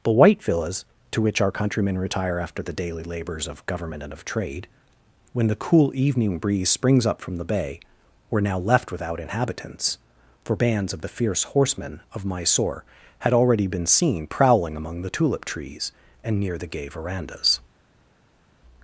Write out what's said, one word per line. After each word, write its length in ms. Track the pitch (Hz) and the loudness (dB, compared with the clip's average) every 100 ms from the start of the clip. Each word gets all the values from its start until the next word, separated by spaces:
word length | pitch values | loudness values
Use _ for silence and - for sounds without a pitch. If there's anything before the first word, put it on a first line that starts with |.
The 80 | - | 2
white 300 | 110 170 214 | 8 8 6
villas, 420 | - 85 80 95 - _ _ | 0 0 -2 -6 -12 _ _
to 100 | - | 0
which 200 | 110 - | 0 2
our 100 | 98 | 0
countrymen 440 | - 104 - 98 | 0 -2 0 0
retire 440 | 92 95 101 92 87 | 0 -2 -2 -2 -2
after 240 | 85 - | -4 -8
the 100 | 85 | -8
daily 300 | 80 87 82 | -6 -6 -6
labors 440 | 82 82 82 80 80 | -8 -8 -8 -6 -8
of 180 | 71 - | -8 -6
government 340 | 87 82 76 | -6 -6 -8
and 100 | 73 | -10
of 140 | 78 | -12
trade, 420 | - 117 87 76 - _ _ _ _ _ _ | -6 -4 -4 -8 -12 _ _ _ _ _ _
when 140 | 123 | 0
the 100 | 110 | 0
cool 360 | 107 - 165 139 | 0 4 6 6
evening 460 | 135 139 127 107 85 | 2 0 2 0 0
breeze 320 | 104 101 92 | 0 0 0
springs 340 | - 123 135 | 0 4 4
up 160 | 107 - | 4 -2
from 160 | - 87 | -6 -8
the 80 | |
bay, 340 | 82 104 73 67 - _ _ _ _ | -4 -4 -4 -8 -18 _ _ _ _
were 100 | 110 | 0
now 160 | 101 92 | 0 0
left 340 | 95 123 - | 4 4 2
without 280 | 87 82 85 | -8 -6 -6
inhabitants; 800 | 80 104 - - - - - - _ _ _ _ | -6 -4 -2 -4 -12 -6 -6 -6 _ _ _ _
for 120 | - | -4
bands 400 | 104 120 110 98 | 2 2 2 -2
of 80 | 80 | -6
the 80 | 90 | -10
fierce 340 | - 113 90 | -2 -2 0
horsemen 560 | - 139 135 - 71 76 - | 0 2 2 0 -8 -12 -12
of 120 | 104 | -8
Mysore 600 | 95 90 85 - 98 - - - - _ | -6 -2 0 0 0 -4 -14 -20 -20 _
had 140 | - | 2
already 340 | 120 123 110 95 | 4 4 4 2
been 180 | 92 | 0
seen 400 | 82 - 170 90 | 0 2 2 0
prowling 520 | 78 - 131 113 85 78 | -4 2 6 6 4 -6
among 240 | 80 85 | -8 -6
the 80 | 92 | -6
tulip 340 | - 160 85 | 0 0 0
trees, 480 | - 82 69 73 - _ - _ | -6 -10 -10 -10 -10 _ -20 _
and 160 | 113 104 | -4 -2
near 180 | 98 85 | -2 -4
the 100 | 87 | -6
gay 200 | 80 71 | -8 -8
verandas. 720 | 82 82 95 76 - - - - _ _ _ _ _ _ _ _ _ - - | -8 -6 -6 -8 -4 -2 -2 -6 _ _ _ _ _ _ _ _ _ -20 -20